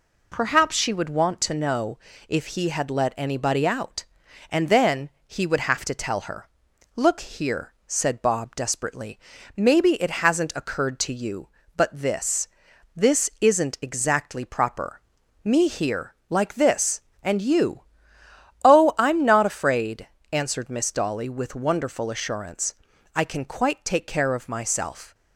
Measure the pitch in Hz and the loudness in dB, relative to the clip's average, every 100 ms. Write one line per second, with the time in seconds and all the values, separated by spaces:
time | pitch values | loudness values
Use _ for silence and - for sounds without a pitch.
0 | _ _ _ - 226 302 311 - - 190 | _ _ _ -6 2 2 2 0 -2 -2
1 | 160 151 170 - - 156 151 123 110 117 | -2 0 0 -2 -4 -2 -2 -2 -4 -10
2 | - - - 156 - - 175 156 139 135 | -20 -20 -4 -4 -4 -4 -4 -4 -4 0
3 | 131 - 139 135 139 135 156 254 - - | 0 -2 -4 -2 0 0 0 -2 -8 -12
4 | - _ _ - - 160 156 233 233 135 | -16 _ _ -20 -6 -2 4 4 4 0
5 | 143 _ _ - 175 156 - 131 - 139 | -8 _ _ -6 0 0 0 -2 -2 -6
6 | - 107 - - - _ _ _ _ - | -4 -6 -6 -14 -14 _ _ _ _ 0
7 | 302 - - - 143 101 - _ _ - | 2 2 -14 -6 -4 -4 -6 _ _ -2
8 | 147 123 123 113 117 - 120 - - 131 | -2 0 0 0 -4 -6 -6 -4 -6 -8
9 | 107 - - - - - 220 320 359 294 | -14 -14 -20 -20 -14 2 4 6 4 2
10 | 175 - 170 165 160 135 - - 135 127 | -2 2 2 2 -4 -6 -8 -2 -2 -2
11 | - 123 117 98 - _ _ - 120 143 | -6 -4 -6 -8 -12 _ _ -2 -2 0
12 | 139 98 - - - _ _ _ _ - | -4 -2 -4 -4 -6 _ _ _ _ 2
13 | 220 285 - _ 220 196 143 - 131 131 | 4 4 -2 _ 2 2 -2 -4 -10 -4
14 | 127 147 - 127 123 - 123 - - - | 0 0 0 -10 -8 0 0 0 -8 -10
15 | _ _ _ _ 202 277 349 - 147 98 | _ _ _ _ 0 2 2 0 -2 -2
16 | - _ _ 180 202 233 285 - - - | -6 _ _ -2 -2 2 4 4 -2 -4
17 | _ _ - 202 214 330 135 - _ _ | _ _ -4 -2 0 2 2 -2 _ _
18 | _ _ - - - _ 254 302 320 - | _ _ -20 -20 -20 _ 8 8 8 4
19 | 247 330 262 214 208 - 143 123 110 113 | 2 2 4 6 4 0 0 0 -2 -8
20 | - _ _ 151 143 - 120 123 - - | -16 _ _ -4 -2 -6 -6 -6 -4 -2
21 | 104 107 127 127 123 127 135 170 135 - | -2 -4 -6 -6 -8 -4 -2 -2 -2 -6
22 | 113 110 - 107 95 - - - _ _ | -6 -6 -6 -6 -8 -8 -8 -8 _ _
23 | _ - 160 147 131 - 262 302 - 175 | _ -4 -4 -6 -8 -2 -2 -2 -4 -4
24 | - 156 135 127 - 117 113 - 85 - | -2 -2 0 -2 -6 -8 -4 -4 -6 -10
25 | - _ _ | -20 _ _